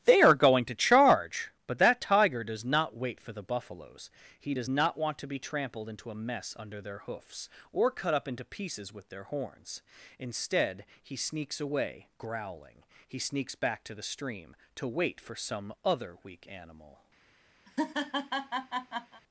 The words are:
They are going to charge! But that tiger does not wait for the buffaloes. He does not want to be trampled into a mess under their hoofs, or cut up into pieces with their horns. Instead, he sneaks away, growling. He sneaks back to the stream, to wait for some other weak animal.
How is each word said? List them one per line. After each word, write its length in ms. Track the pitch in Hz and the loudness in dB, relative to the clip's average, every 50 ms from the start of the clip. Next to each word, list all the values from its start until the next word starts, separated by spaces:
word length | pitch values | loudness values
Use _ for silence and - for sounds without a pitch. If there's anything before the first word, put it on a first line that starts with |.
| _ | _
They 160 | - 165 - | 8 8 10
are 120 | 330 180 147 | 10 8 8
going 320 | 131 147 135 131 127 117 | 10 8 8 8 6 2
to 100 | - 120 | -2 -2
charge! 760 | - - - 240 262 285 262 160 98 85 85 - - - - _ _ _ | -2 4 6 8 10 10 10 8 6 4 -6 -8 -10 -10 -10 _ _ _
But 100 | - 123 | -8 2
that 240 | 127 180 226 247 - | 6 6 6 6 4
tiger 420 | - - 196 208 214 180 135 120 113 | 2 2 6 6 6 4 2 -2 -4
does 220 | 107 110 107 113 | -4 -6 -6 -2
not 320 | 123 143 156 160 - - | 2 2 2 2 0 -4
wait 240 | 113 127 123 - - | -4 -4 -4 -4 -6
for 120 | - - 104 | -12 -12 -10
the 100 | 107 95 | -10 -6
buffaloes. 640 | - 123 123 - - 98 87 73 57 62 - - - _ - - - - _ | -4 -4 -4 -4 -6 -14 -14 -14 -18 -18 -20 -20 -20 _ -20 -20 -20 -20 _
He 160 | - 143 | -6 -4
does 180 | 139 131 117 123 | -4 -2 -2 -2
not 300 | 131 143 151 165 - - | 2 2 2 0 0 -2
want 180 | 156 151 143 - | -4 -4 -4 -6
to 80 | - | -10
be 120 | 139 139 131 | -10 -10 -10
trampled 500 | - - - 147 139 123 - 113 110 110 | -8 -6 -4 -4 -4 -4 -6 -8 -8 -8
into 220 | 107 98 - 120 | -10 -10 -10 -10
a 40 | 107 | -8
mess 400 | 107 110 120 120 101 - - - - | -6 -6 -6 -6 -6 -8 -10 -12 -12
under 240 | 107 104 104 104 | -12 -12 -12 -10
their 160 | 95 104 101 101 - | -10 -10 -12 -10 -10
hoofs, 420 | - 113 - - - - - - - - - - _ | -10 -12 -12 -12 -16 -16 -16 -16 -16 -18 -20 -20 _
or 180 | - 185 220 254 | -2 0 0 0
cut 220 | 247 - - 180 | 0 -2 -2 0
up 160 | 156 139 - 143 | 0 0 0 -4
into 160 | 123 117 123 | -8 -8 -10
pieces 480 | _ - - 202 175 - - 101 101 | _ -10 -10 -8 -8 -8 -10 -12 -12
with 160 | 104 104 - _ | -14 -16 -14 _
their 160 | 98 98 98 | -14 -14 -10
horns. 580 | - 147 147 127 92 - - - - - - _ _ - - - - - _ | -6 -6 -6 -6 -6 -10 -16 -16 -14 -14 -14 _ _ -20 -20 -20 -20 -14 _
Instead, 680 | 127 123 117 - - - 190 175 135 101 95 92 95 _ - _ | -10 -8 -8 -8 -6 -2 0 0 0 0 -4 -10 -16 _ -20 _
he 140 | _ - 139 | _ -12 -8
sneaks 460 | 120 - - 151 156 147 _ - - | -8 -6 -6 -6 -6 -6 _ -6 -8
away, 460 | 147 139 147 139 120 87 64 71 - _ _ _ | -6 -2 -2 -2 -2 -4 -6 -14 -20 _ _ _
growling. 640 | - 113 113 110 107 95 90 78 71 65 55 64 _ _ _ - - | -10 -8 -8 -6 -8 -8 -10 -12 -16 -20 -20 -20 _ _ _ -20 -18
He 120 | _ - 127 | _ -10 -8
sneaks 360 | - - 143 143 131 - - | -6 -4 -4 -4 -4 -6 -6
back 300 | _ - 123 110 - _ | _ -4 -4 -4 -6 _
to 100 | - 113 | -14 -12
the 80 | 101 | -10
stream, 540 | - - - - 147 131 113 95 80 62 - _ _ _ _ | -10 -10 -8 -8 -8 -8 -8 -8 -12 -18 -20 _ _ _ _
to 120 | - 143 | -8 -8
wait 340 | 123 113 160 180 127 - - | -6 -2 -2 -2 -4 -4 -8
for 160 | - - 113 | -16 -14 -12
some 360 | - - - 120 104 101 101 110 _ - | -12 -8 -8 -6 -6 -6 -10 -12 _ 0
other 320 | 190 170 123 113 90 87 - _ | 0 0 0 -2 -12 -12 -16 _
weak 220 | 98 90 _ - - | -18 -18 _ -18 -16
animal. 540 | 98 92 85 85 80 78 78 73 69 _ _ _ _ _ _ _ _ _ _ _ _ _ _ - _ - 311 - - 294 285 - - 285 277 - 269 277 269 - 240 254 254 - 247 254 254 _ 226 233 233 _ - 226 _ _ | -16 -14 -14 -16 -18 -20 -20 -20 -20 _ _ _ _ _ _ _ _ _ _ _ _ _ _ -8 _ -4 -4 -2 -2 -6 -6 -4 -4 -6 -4 -4 -6 -6 -4 -4 -6 -6 -6 -4 -8 -8 -8 _ -10 -10 -10 _ -20 -20 _ _